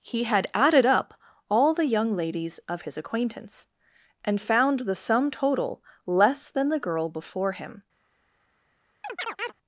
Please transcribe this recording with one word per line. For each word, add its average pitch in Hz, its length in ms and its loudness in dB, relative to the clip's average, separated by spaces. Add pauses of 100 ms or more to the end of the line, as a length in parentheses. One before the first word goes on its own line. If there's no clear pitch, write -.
He 233 220 -4
had 220 300 2
added 269 320 6
up 247 280 2 (360)
all 269 240 4
the 320 120 2
young 226 280 0
ladies 165 440 -4 (100)
of 170 160 -6
his - 140 -8
acquaintance, - 680 -6 (580)
and 208 160 0
found 254 400 2
the 196 140 -2
sum 247 340 0
total 269 540 -2 (240)
less 196 420 4
than 277 200 -2
the 302 100 -2
girl 165 300 -2
before 185 420 -4
him. 185 320 -12 (1800)